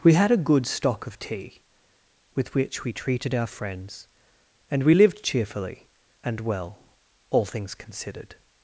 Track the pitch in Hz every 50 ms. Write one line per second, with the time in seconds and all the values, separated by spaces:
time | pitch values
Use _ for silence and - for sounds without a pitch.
0 | - 170 160 170 196 214 240 202 151 139 151 139 123 - - - - 135 113 -
1 | - 117 - _ - - 113 98 - - - _ _ _ _ _ _ _ _ _
2 | _ _ _ _ _ _ _ 139 127 - - 135 131 - - - - 127 113 -
3 | - - 131 123 - 127 127 120 117 110 - - 107 101 95 92 95 95 - -
4 | - _ _ _ _ _ _ _ _ _ _ _ _ _ 147 135 135 151 165 180
5 | 208 196 - - - - - 123 107 - - 104 95 90 - - - _ _ _
6 | _ _ _ _ - 123 113 107 110 113 104 92 87 87 101 - _ _ _ _
7 | _ _ _ _ _ _ - 123 104 - - 110 101 95 - _ - 110 - -
8 | - 104 95 - - _ - _ _ _ _ _